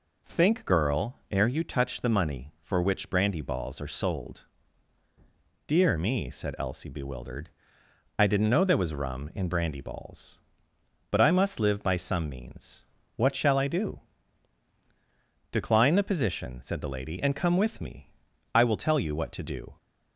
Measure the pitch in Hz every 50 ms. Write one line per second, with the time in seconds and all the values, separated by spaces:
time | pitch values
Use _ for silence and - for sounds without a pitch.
0 | _ _ _ _ _ - - - 170 202 226 - - - 95 82 76 73 71 76
1 | 98 120 - _ _ _ 101 98 104 120 127 156 165 - - 131 127 - - -
2 | - 120 110 101 87 78 71 64 65 73 _ _ _ - 95 90 87 95 95 -
3 | - - - 90 98 101 92 80 69 71 67 64 60 65 69 - 76 73 - -
4 | - 92 82 71 60 - 64 - - _ _ _ _ _ _ _ _ _ _ _
5 | _ _ _ _ - _ _ _ _ _ _ _ _ - 151 175 185 156 85 78
6 | 82 104 135 113 71 64 - - - 76 - - 69 65 65 - - 78 - 69
7 | 69 69 67 60 60 64 64 69 82 - _ _ _ _ _ _ _ _ _ _
8 | _ _ _ - 104 98 101 101 107 107 120 147 190 185 165 110 92 78 76 71
9 | 69 65 65 67 71 76 - 104 92 85 87 85 85 80 69 69 65 62 58 57
10 | - - - - - - - _ _ _ _ _ _ _ _ _ _ _ _ _
11 | _ _ - 98 113 143 180 180 196 196 - - 107 104 104 104 - 95 92 87
12 | - - 98 87 82 76 73 65 60 - - - - - - - _ _ _ _
13 | _ _ _ - 117 139 - - - 147 135 135 135 139 143 180 220 - - -
14 | _ _ _ _ _ _ _ _ _ _ _ _ _ _ _ _ _ _ _ _
15 | _ _ _ _ _ _ _ _ _ _ - 113 - - 113 107 120 139 165 196
16 | 196 - 190 160 131 95 - - - 65 62 64 - - 98 78 73 71 67 65
17 | 65 76 85 - - 143 135 - - 175 175 180 208 220 - - - 64 - -
18 | - - _ _ _ _ _ _ _ _ _ 117 123 117 110 92 - 160 156 147
19 | 92 76 73 78 78 - - - 82 - 71 62 58 - - _ _ _ _ _
20 | _ _ _